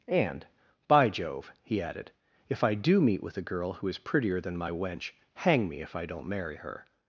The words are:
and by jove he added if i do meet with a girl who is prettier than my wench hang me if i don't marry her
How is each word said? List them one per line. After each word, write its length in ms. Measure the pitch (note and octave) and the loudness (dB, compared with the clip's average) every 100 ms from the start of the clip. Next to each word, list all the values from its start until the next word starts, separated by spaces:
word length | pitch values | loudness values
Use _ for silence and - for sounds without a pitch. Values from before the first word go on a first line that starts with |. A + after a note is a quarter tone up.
| - | 2
and 400 | F3+ F#2+ C#2 - _ _ _ - | 2 2 -2 -14 _ _ _ 4
by 220 | D3 A#2+ | 6 6
jove 420 | F#2+ E2 C2+ - - | 2 -6 -6 -12 -20
he 160 | _ G#2 | _ -2
added 320 | E2 - - _ _ _ _ | -2 -8 -14 _ _ _ _
if 140 | B2+ | 0
i 100 | A#2 | 2
do 260 | G#2+ G#2+ G3 | 2 4 6
meet 220 | C3+ F#2 | 6 2
with 160 | - - | -2 -8
a 40 | |
girl 300 | F2 F#2 F2+ | -6 -4 -4
who 140 | F#2+ G2 | -4 -4
is 120 | F2+ | -4
prettier 420 | - D#3 A2 F#2 | 0 0 2 -2
than 160 | F2 F2 | -4 -6
my 140 | E2+ | -4
wench 420 | E2+ F#2+ F2+ - _ _ | -4 -4 -6 -12 _ _
hang 340 | - F#3 C#3+ F#2+ | -2 2 4 2
me 140 | C#2+ | -6
if 120 | D#2+ F2 | -10 -8
i 100 | E2+ | -8
don't 200 | E2 C2+ | -8 -6
marry 300 | G2+ E2 D2+ | -6 -6 -8
her 300 | C#2 G1+ - _ | -12 -12 -16 _